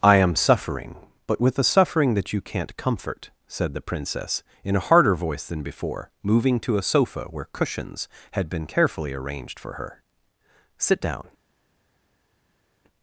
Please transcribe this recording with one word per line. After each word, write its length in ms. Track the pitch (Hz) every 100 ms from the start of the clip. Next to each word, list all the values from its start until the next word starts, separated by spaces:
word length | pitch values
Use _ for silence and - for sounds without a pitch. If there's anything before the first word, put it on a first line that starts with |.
"I 140 | 104 101
am 180 | 90
suffering. 600 | 80 - 117 - 69 - - - _ -
But 120 | 110
with 200 | 123 -
a 40 |
suffering 520 | 131 - 180 165 139
that 180 | 104 -
you 80 | 104
can't 340 | - 98 82
comfort," 540 | - 127 113 82 - - _ _
said 260 | - 82
the 80 | 69
Princess, 600 | - 80 71 - 50 - _ _
in 120 | 98
a 40 | 98
harder 360 | - 170 131
voice 300 | 85 82 73
than 160 | - 80
before, 480 | 71 - 82 50 - _
moving 360 | 98 113 127 123
to 160 | - 104
a 40 |
sofa 440 | - 147 127 -
where 240 | - 78 -
cushions 540 | - 165 - 50 - - - -
had 180 | - 82
been 160 | 85
carefully 480 | 78 - 160 - 73
arranged 460 | 67 69 71 - -
for 140 | 53
her. 280 | - 55 - _ _ _ _ _ _ _ _
"Sit 260 | - 95
down." 260 | 87 62 - _ _ _ _ _ _ _ _ _ _ _ _ _ _ _ _ _